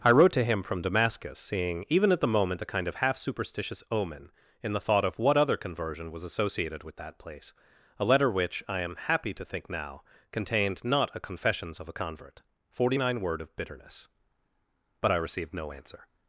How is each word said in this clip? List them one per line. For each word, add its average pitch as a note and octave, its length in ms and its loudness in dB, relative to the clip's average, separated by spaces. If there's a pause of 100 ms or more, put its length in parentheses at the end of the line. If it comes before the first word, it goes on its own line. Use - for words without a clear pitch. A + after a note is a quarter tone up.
I A#2+ 80 8
wrote D#3+ 220 10
to B2 120 4
him G#2+ 180 2
from F#2 180 -2
Damascus, F#2 560 0
seeing F2+ 500 -2
even F#3+ 240 4
at F3 100 4
the C#3 60 4
moment G2 340 2
a F2+ 100 -8
kind F#2 160 -2
of E2+ 80 -4
half C3 220 0
superstitious - 760 -6
omen D#2+ 400 -4 (320)
in A2 80 -2
the G#2 100 -2
thought G2+ 240 4
of F#2 140 -2
what C3+ 180 4
other C#3 180 4
conversion E2 560 -6
was E2 120 -8
associated F2 600 -2
with D#2+ 140 -12
that D#2 220 -12
place - 340 -14 (460)
a G#2 120 2
letter C3+ 200 4
which, F#2 360 0
I F#2+ 120 -4
am F2 160 -4
happy D#3 360 -4
to F2+ 140 -10
think - 240 -10
now, D2 320 -8 (300)
contained G#2 520 0
not B2 320 0
a - 40 -6
CONFESSIONS F2+ 600 -4
OF E2 100 -10
A - 40 -14
CONVERT D#2+ 480 -8 (300)
forty B2 280 0
nine B2 220 0
word E2 220 -2
of D#2 160 -12
bitterness; - 500 -12 (920)
but G#2 100 2
I F2+ 40 4
received E2 360 -4
no D2+ 220 -8
answer. - 340 -18 (200)